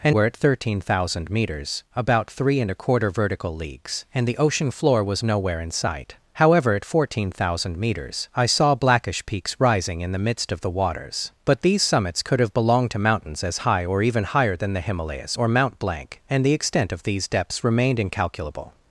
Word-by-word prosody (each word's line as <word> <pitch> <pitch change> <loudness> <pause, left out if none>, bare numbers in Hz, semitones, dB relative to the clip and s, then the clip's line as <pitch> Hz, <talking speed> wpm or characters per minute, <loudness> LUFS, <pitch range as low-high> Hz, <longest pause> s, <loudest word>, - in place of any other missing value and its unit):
An 150 -1 +5
were 105 -8 +5
at 110 - -1
thirteen 125 -8 +1
thousand 90 -3 -2
meters, 95 -10 -3
about 115 -3 +1
three 140 0 +1
and 105 -5 -2
a - - -5
quarter 120 -5 +1
vertical 95 -5 -3
leagues, 75 -6 -7
and 120 -2 0
the 120 - -1
ocean 150 -2 +2
floor 130 -4 +2
was 100 -1 -2
nowhere 95 -7 -1
in 80 - -8
sight. - - -4 0.2
However, 160 -5 +5
at 100 -1 -3
fourteen 130 - 0
thousand 85 -1 -3
meters 110 +2 -4
I 125 -1 +2
saw 145 +5 +5
blackish 125 -2 +2
peaks - - -5
rising 90 -2 +2
in 90 +1 -5
the 95 +2 -3
midst 115 0 -2
of - - -5
the 95 - -3
waters. 95 -2 -3
But 140 - +3
these 185 +2 +3
summits 90 -7 +2
could 135 - 0
have 120 -5 +1
belonged 120 +1 +3
to 110 - -5
mountains 100 -8 0
as 90 +7 -2
high 95 -7 +2
or 95 +2 -1
even 115 -1 +2
higher 120 -5 +1
than 100 +2 -3
the 95 - -3
Himalayas 80 -8 -5
or 120 -1 0
Mount 125 -3 +2
Blanc, 85 -11 -7
and 135 -1 +1
the 140 - +5
extent 130 - 0
of 90 - -9
these 100 -4 -2
depths - - -2
remained 120 +1 +2
incalculable. 95 -5 -5
110 Hz, 205 wpm, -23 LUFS, 95-125 Hz, 0.2 s, An